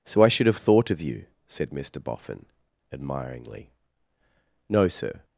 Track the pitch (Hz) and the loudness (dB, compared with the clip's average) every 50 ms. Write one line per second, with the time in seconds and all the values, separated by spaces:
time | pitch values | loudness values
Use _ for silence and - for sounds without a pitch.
0 | _ - - 104 110 117 - - 123 113 107 - - - 107 110 120 - 101 76 | _ -2 4 6 6 6 6 4 2 2 2 2 2 4 4 4 4 2 -4 -4
1 | 82 71 57 98 92 _ _ _ _ _ - - 76 64 73 71 69 - - 69 | -4 -8 -8 -8 -14 _ _ _ _ _ -8 -8 -8 -6 -6 -10 -10 -10 -14 -10
2 | 67 65 57 - - - 50 50 - _ _ _ _ _ _ _ _ _ - 67 | -8 -8 -10 -8 -10 -14 -14 -14 -16 _ _ _ _ _ _ _ _ _ -16 -12
3 | 67 67 67 67 64 64 62 60 60 57 52 52 - _ _ _ _ _ _ _ | -10 -8 -8 -8 -8 -10 -12 -14 -14 -16 -16 -16 -18 _ _ _ _ _ _ _
4 | _ _ _ _ _ _ _ _ _ _ _ _ _ _ 104 104 98 90 - - | _ _ _ _ _ _ _ _ _ _ _ _ _ _ 4 4 4 4 0 -4
5 | 58 50 50 - _ _ _ | -8 -8 -10 -12 _ _ _